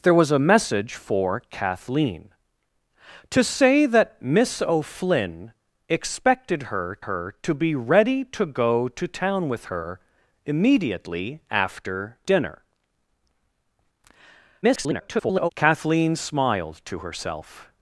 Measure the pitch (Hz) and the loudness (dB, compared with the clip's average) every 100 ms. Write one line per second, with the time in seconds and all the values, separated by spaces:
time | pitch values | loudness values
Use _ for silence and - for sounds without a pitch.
0 | 185 170 151 147 147 220 - 104 113 - | 6 6 6 4 6 4 4 -2 -4 -12
1 | - 101 92 107 _ - 98 92 - 139 | -4 -2 0 -2 _ -6 -4 -4 -4 -2
2 | 143 80 - _ _ _ _ _ _ _ | -2 -4 -16 _ _ _ _ _ _ _
3 | - - _ 262 233 - 254 277 294 226 | -20 -20 _ 0 0 4 4 6 4 4
4 | 202 _ 123 175 247 - 180 165 147 - | 2 _ 0 2 2 -2 -2 -2 -4 -6
5 | 185 156 95 82 107 _ _ _ _ - | 0 0 -2 -8 -18 _ _ _ _ -4
6 | - - 262 254 - 165 123 98 87 101 | -4 -2 0 0 -2 -6 -4 -6 -6 -10
7 | - 92 87 - - 147 165 147 117 180 | -6 -6 -6 -8 -4 -2 0 -2 4 4
8 | 220 262 262 - 170 127 117 117 123 - | 4 -2 -6 -6 -6 0 2 2 -2 -6
9 | - - 185 196 160 113 - 87 82 92 | -10 -6 -4 -2 -4 -6 -6 -8 -8 -12
10 | _ _ _ _ - 151 226 277 143 87 | _ _ _ _ -6 0 4 2 0 -4
11 | - 85 98 156 _ 107 95 - - 95 | -6 -6 -6 -10 _ 0 0 -4 -8 -6
12 | 104 - - 190 95 - _ _ _ _ | -8 -12 0 0 0 -8 _ _ _ _
13 | _ _ _ _ _ _ _ _ _ _ | _ _ _ _ _ _ _ _ _ _
14 | _ _ - - _ _ 220 269 147 107 | _ _ -20 -20 _ _ 0 0 -2 -4
15 | - 233 214 190 170 - 156 160 156 160 | -2 -2 0 0 -2 2 2 2 2 2
16 | 160 160 - 147 131 101 78 78 - 92 | 2 0 -2 0 0 0 -4 -12 -10 -8
17 | 90 - 90 78 - - - _ | -8 -8 -8 -8 -12 -20 -20 _